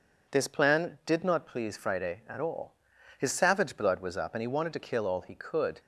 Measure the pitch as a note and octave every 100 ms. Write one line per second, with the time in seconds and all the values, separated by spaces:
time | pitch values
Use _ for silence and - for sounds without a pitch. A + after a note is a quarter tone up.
0 | _ _ _ C#3+ - - C#3+ D3+ F3 C#3+
1 | - E3 F#3 D#3+ - B2+ A2+ - A2 F#2+
2 | F2+ F2+ - A2+ D#3+ - - _ _ _
3 | - - C3+ - F3+ G3 F3 - G#2 F2+
4 | F#2 F2+ E2 A2+ A#2+ C#3+ E3 C#3 - A#2+
5 | G#2 F#2 - G2 - D#3+ G#2+ D#2